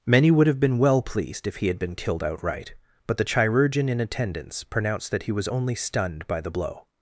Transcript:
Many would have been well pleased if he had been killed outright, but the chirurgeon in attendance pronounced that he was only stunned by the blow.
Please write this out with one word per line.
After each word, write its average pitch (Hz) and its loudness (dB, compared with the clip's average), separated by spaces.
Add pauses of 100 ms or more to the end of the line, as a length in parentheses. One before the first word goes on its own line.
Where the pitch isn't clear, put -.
Many 135 6
would 156 8
have 143 2
been 131 2
well 135 4
pleased - -6
if 98 -6
he 101 0
had 90 0
been 87 -4
killed 82 -4
outright, 80 -6 (320)
but 117 -2
the 107 0
chirurgeon 135 2
in 120 0
attendance 101 -6
pronounced 107 -2
that 104 -2
he - -4
was 101 -2
only 127 -2
stunned 90 -4
by 82 -2
the 85 -6
blow. 85 -6 (180)